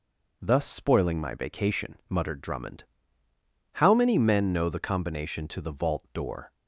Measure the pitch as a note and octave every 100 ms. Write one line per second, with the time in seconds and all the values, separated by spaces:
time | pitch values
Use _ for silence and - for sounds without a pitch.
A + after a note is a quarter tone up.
0 | _ _ _ _ F#2 C3+ - - - A#2+
1 | F2 E2 C#2+ A#1 C2 - G2+ - - -
2 | _ F2+ E2 C#2+ D#2 C2 A1 G1+ - _
3 | _ _ _ _ _ _ _ - E3 A3+
4 | B3 G3+ A2 G#2 G2 F2+ E2+ D#2+ - F#2
5 | E2+ D#2 D2+ - D2+ - D#2 C#2+ E2+ D2
6 | _ - C2 G#1 - _